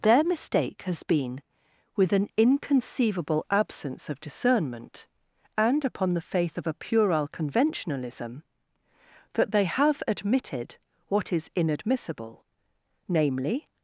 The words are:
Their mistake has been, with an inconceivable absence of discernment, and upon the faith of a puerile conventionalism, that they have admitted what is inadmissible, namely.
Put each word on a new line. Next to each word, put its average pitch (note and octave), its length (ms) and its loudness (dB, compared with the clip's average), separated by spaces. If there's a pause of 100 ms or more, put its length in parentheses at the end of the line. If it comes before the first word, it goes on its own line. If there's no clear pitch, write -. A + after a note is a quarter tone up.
Their A#3+ 220 6
mistake D4 600 -2
has F3+ 200 -4
been, C3+ 380 0 (540)
with F#3+ 160 4
an G3 240 2
inconceivable A3+ 1160 2
absence - 580 -2
of C#3+ 100 -6
discernment, C#3+ 880 -2 (500)
and B3 260 2
upon F#3 300 0
the E3+ 100 -2
faith F3 320 -2
of D#3 100 -6
a - 80 -2
puerile F3+ 540 0
conventionalism, C#3 1120 -2 (920)
that G#3+ 180 0
they G3+ 140 2
have C#4+ 420 0
admitted G3+ 720 -4 (300)
what G3 240 -2
is E3 220 -2
inadmissible, D#3+ 920 -4 (600)
namely. D#3 640 0 (140)